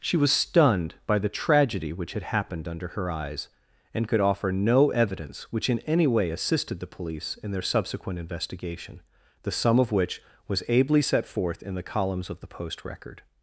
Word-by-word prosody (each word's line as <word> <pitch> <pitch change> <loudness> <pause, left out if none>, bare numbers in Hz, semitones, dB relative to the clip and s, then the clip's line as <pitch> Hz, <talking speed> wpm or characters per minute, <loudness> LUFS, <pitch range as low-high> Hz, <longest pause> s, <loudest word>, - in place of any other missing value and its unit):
She 175 - +2
was 145 -3 +5
stunned 110 - +4
by 105 -1 +3
the 105 +1 -1
tragedy 110 - +2
which 85 -1 -7
had - - -4
happened 80 +1 -3
under 85 +1 -6
her 90 -1 -4
eyes 75 -2 -6 0.4
and 115 0 -1
could 110 - +2
offer 100 -1 +2
no 120 +9 +5
evidence 95 - -2
which 115 +2 -1
in 120 - +3
any 160 +1 +3
way 110 -9 +2
assisted 80 - -1
the - - -11
police 80 -3 -6
in 105 - -8
their 95 -2 -3
subsequent 90 0 -2
investigation, 85 +1 -7 0.4
the - - -3
sum 115 +1 +4
of 125 -2 +3
which 95 -4 0 0.2
was 95 -2 -1
ably 135 +5 +5
set 145 - +2
forth 85 -2 -4
in 95 -1 -7
the 90 - -5
columns 95 -2 -3
of - - -8
the - - -14
Post - - -9
Record. - - -12
95 Hz, 190 wpm, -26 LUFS, 85-120 Hz, 0.4 s, was